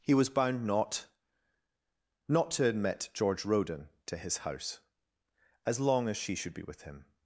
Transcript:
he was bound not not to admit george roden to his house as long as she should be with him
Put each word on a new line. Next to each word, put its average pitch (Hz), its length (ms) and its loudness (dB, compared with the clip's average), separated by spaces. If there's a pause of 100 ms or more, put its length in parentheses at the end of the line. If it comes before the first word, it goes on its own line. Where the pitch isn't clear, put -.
he 147 140 2
was 135 140 4
bound 127 360 0
not 104 420 0 (1200)
not 156 220 2
to - 160 2
admit 104 480 0
george 98 320 0
roden 85 440 0 (180)
to 87 100 -6
his 82 200 -4
house - 420 -8 (840)
as 120 160 0
long 131 300 2
as 104 80 -2
she - 160 -4
should 87 220 -6
be 82 80 -8
with 73 180 -12
him 71 240 -14 (200)